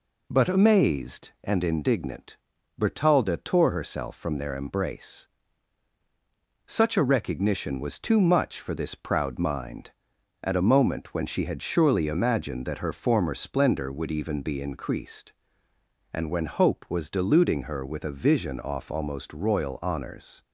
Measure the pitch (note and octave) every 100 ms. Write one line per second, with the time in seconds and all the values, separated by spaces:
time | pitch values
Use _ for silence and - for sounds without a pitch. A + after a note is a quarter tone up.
0 | _ _ _ C3 B2 F#3 G#3+ G#3 A2+ C#2+
1 | B1 - - _ - G2 E2+ D#2+ D2+ G#2+
2 | C2+ A#1 - - _ _ _ - G#2 -
3 | D#3 D3 F#2+ E2+ - F3+ D3+ F2 D2 D2
4 | A#1 - E2+ D2 C#2+ C2+ C#2 G2 E2+ A1+
5 | - - - _ _ _ _ _ _ _
6 | _ _ _ _ _ _ - - A3 -
7 | B2+ B2+ - D#2 G2+ G2 - C2+ C#2+ -
8 | - A3 F3 F3 D2+ - - D#2+ D2 -
9 | - E2 C#2+ C2 E2+ C#2+ A#1+ A1+ - _
10 | _ _ _ _ - F2+ G2 C3+ A2+ C2+
11 | - E2+ D2+ - D#2 D2+ - - D#3 G2+
12 | D2+ E2 A#2+ A2+ D2+ B1+ B1+ D2 E2+ -
13 | B2+ A2+ D#2+ C2+ - C3+ C#3 G2 C2+ C#2
14 | D#2+ D#2 D2 D2 D2 C#2 C#2 C2+ - G2
15 | - - - _ _ _ _ _ _ _
16 | _ E2 D#2+ E2+ D#2 - F3 - - E2+
17 | D#2 F#2+ F#2+ D#3 C#3+ D2+ C#2 C#2+ C2+ D2+
18 | D2+ C#2 B2 D3 E2+ C2 C2+ C#2 - D#2
19 | D2+ C#2+ - D2 G#2 G2+ C#2+ B1+ F2+ D#2+
20 | A#1 G1+ - - _